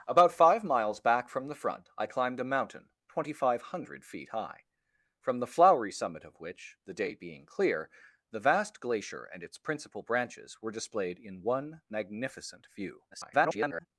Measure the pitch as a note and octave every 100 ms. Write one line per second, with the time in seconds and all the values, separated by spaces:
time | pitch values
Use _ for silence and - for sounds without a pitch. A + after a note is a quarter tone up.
0 | - C3+ F3 - E3 A#2+ G3 B2+ G#2+ G2+
1 | A#2+ A#2+ B2 C3 C3+ D3 A#2 C#2+ _ -
2 | A2 - B2+ B2+ B2+ C3+ A2 - - _
3 | _ - D3+ D3 C3 A#2+ - F3+ - C#2
4 | - E2 C#2 A2+ F2+ - _ _ _ _
5 | _ _ - B2 A#2+ - F3+ D#3 G#2 -
6 | G2+ D#2 D#2+ _ E2 E2+ - _ - F2+
7 | D3+ - F2 D2 - - F#3 E2 D#2 -
8 | - _ _ A2 C3 F3+ G3+ - B2 A2+
9 | - C2+ - F2+ E2 - - D3 - G#2+
10 | - A#2+ B2 - A2 - A2 A2 - G#2+
11 | F2+ F2+ G#2+ F#2 G2 C3 D3 D#3+ _ G#2+
12 | G2 G#2 C3 - - - _ - F#2 -
13 | _ - - C#3+ E3 G#3 D3 - -